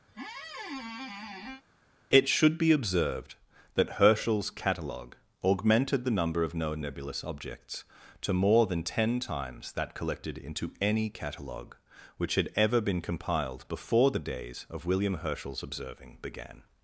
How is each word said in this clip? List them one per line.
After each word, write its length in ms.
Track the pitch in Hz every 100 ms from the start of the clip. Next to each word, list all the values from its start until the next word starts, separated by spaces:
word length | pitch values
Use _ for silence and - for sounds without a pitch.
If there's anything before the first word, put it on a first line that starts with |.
| _ - 403 494 640 571 392 269 226 226 262 202 214 190 220 269 _ _ _ _ _
It 160 | 135 135
should 300 | - 156 165
be 140 | 160
observed 640 | 151 107 90 76 65 - - _ - -
that 200 | - 92
Herschel's 560 | - 104 107 - 107 98
catalogue 680 | - 98 87 78 62 62 - _ _
augmented 640 | 92 95 107 113 135 127
the 60 | 123
number 340 | 101 85 82
of 100 | 80
known 280 | 82 78 78
nebulous 420 | 73 71 69 -
objects 640 | 85 76 67 60 - - - - - -
to 120 | -
more 340 | 92 98 113 104
than 160 | 87
ten 380 | 82 - 110 123
times 520 | - 76 65 58 -
that 200 | - 76
collected 420 | - 80 73 80 73
into 360 | 73 - 82 -
any 300 | 101 110 107
catalogue 640 | - 73 - 69 60 58 - _ - - -
which 160 | 87
had 160 | - 85 -
ever 260 | 107 120
been 200 | 107 90
compiled 680 | - 85 - 82 67 65 -
before 420 | 82 - 113 135
the 160 | 104 76
days 400 | 65 62 64 -
of 160 | 80 85
William 300 | 95 101 87
Herschel's 440 | 80 73 71 67
observing 560 | 71 67 65 62 64 60
began. 440 | 69 64 60 53 - _